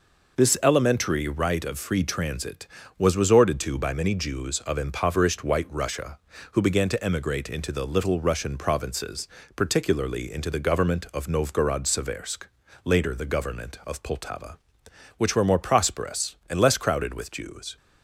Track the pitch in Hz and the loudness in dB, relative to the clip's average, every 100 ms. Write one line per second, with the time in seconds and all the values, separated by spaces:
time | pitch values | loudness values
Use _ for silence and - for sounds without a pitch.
0 | _ _ _ - 127 - 135 151 123 120 | _ _ _ 2 4 6 4 4 4 0
1 | - 76 73 73 85 85 76 65 - 101 | 0 -2 -2 -2 0 0 -4 -8 -2 -2
2 | 82 - 80 65 - - - - - - | 0 -2 -4 -4 -8 -12 -20 -20 -20 2
3 | 92 87 95 113 110 73 80 67 71 69 | 2 4 6 8 8 2 -4 -4 -4 -2
4 | 87 98 76 65 64 - - 73 71 - | -2 -2 -4 -6 -6 -6 -4 -4 -4 -2
5 | 87 90 90 - 73 76 80 73 67 - | 0 4 2 2 0 -2 -2 -4 -4 -6
6 | - 73 _ - - 117 101 98 98 - | -10 -16 _ -20 -2 2 4 4 2 0
7 | 104 82 71 71 69 73 78 71 67 87 | -2 -2 -2 -4 -4 -6 -6 -6 0 0
8 | 95 87 82 80 69 69 - 76 65 62 | 2 2 2 0 -4 -4 -2 -2 -2 -8
9 | - - - - - - 101 - - 76 | -8 -10 -14 -16 -20 -4 0 0 2 0
10 | 65 62 62 67 82 78 78 85 87 85 | 0 -4 -6 -6 -4 -2 0 2 2 0
11 | - 76 71 80 76 - 73 67 67 - | -2 -8 -2 -2 0 0 0 0 -2 -4
12 | 69 - - - - _ _ - 87 90 | -4 -8 -10 -12 -14 _ _ -12 2 2
13 | 73 62 73 73 69 60 60 - - - | 2 -4 -2 -2 -2 -8 -12 -12 -10 -10
14 | - 78 - - - - _ _ - - | -6 -6 -6 -12 -12 -18 _ _ -20 -20
15 | - _ 110 117 98 95 - 127 - - | -20 _ 2 4 4 4 6 4 4 -4
16 | - - - - _ 87 127 - - 73 | -8 -6 -8 -8 _ 4 4 4 0 0
17 | 60 60 57 - - - - - _ _ | -2 -6 -10 -10 -12 -12 -16 -16 _ _